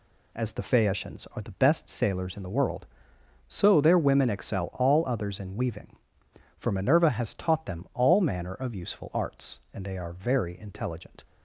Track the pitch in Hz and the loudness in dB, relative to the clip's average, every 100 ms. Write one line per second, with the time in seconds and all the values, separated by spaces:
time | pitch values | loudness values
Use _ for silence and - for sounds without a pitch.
0 | _ _ _ 110 113 - - 123 107 95 | _ _ _ -2 -2 -2 2 4 4 0
1 | 101 78 - - 101 - 131 156 - - | -6 -6 -6 -6 -10 2 2 2 -2 0
2 | 107 92 92 101 92 117 110 85 - _ | 0 0 -4 -6 -4 0 0 -2 -12 _
3 | _ _ _ _ _ - 202 180 147 180 | _ _ _ _ _ 2 4 6 6 4
4 | 143 139 127 101 - 98 87 - 131 151 | 4 4 2 0 -2 -2 -2 0 2 2
5 | 131 113 104 98 95 98 127 - - - | 0 -2 -4 -4 -6 -2 -2 -4 -14 -20
6 | _ _ _ - _ _ 120 98 101 165 | _ _ _ -20 _ _ -2 0 4 4
7 | 165 117 117 - - 160 - 85 90 123 | 4 2 -4 -4 0 0 0 -8 -8 0
8 | 127 196 165 92 90 92 127 107 87 - | 2 4 2 -2 -4 -6 -6 -6 -8 -8
9 | 90 117 92 - - - _ 82 90 95 | -6 -4 -4 -6 -8 -8 _ -10 -6 -6
10 | 85 87 107 131 87 90 104 - 101 80 | -6 -6 0 0 0 -6 -12 -8 -6 -6
11 | - - - _ | -12 -20 -20 _